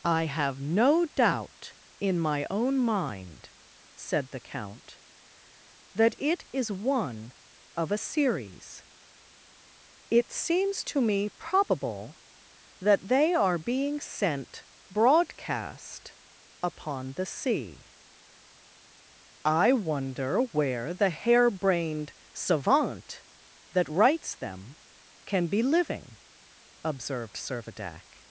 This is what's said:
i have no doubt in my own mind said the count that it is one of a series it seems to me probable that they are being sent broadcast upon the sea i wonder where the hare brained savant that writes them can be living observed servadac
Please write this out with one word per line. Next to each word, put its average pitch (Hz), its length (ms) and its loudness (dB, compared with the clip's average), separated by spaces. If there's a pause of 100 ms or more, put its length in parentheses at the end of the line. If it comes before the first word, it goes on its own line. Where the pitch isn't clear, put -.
i 165 220 2
have 139 340 -2
no 233 540 4
doubt 160 640 0 (240)
in 190 200 0
my 151 300 0
own 254 300 0
mind 156 720 -2 (420)
said 143 380 -4
the 131 80 -8
count 110 600 -10 (920)
that 226 240 4
it 294 340 0
is 247 200 -2
one 185 640 -2 (400)
of 165 160 -2
a 208 80 0
series 147 840 -4 (1300)
it 233 220 4
seems 381 540 -2
to - 160 -2
me 208 280 0
probable 139 960 -2 (560)
that 196 300 2
they 294 260 4
are 185 240 4
being 269 400 -2
sent - 680 -4 (240)
broadcast 196 1300 0 (480)
upon 135 500 -6
the 180 120 -4
sea 135 680 -4 (1500)
i 165 260 4
wonder 143 680 0
where 143 540 0
the 185 160 2
hare 240 400 4
brained 170 600 0 (200)
savant 170 880 0 (520)
that 180 140 2
writes 214 480 2
them 101 420 -10 (480)
can 175 220 0
be 196 140 2
living 277 560 -2 (640)
observed 131 520 -4
servadac 104 840 -10 (100)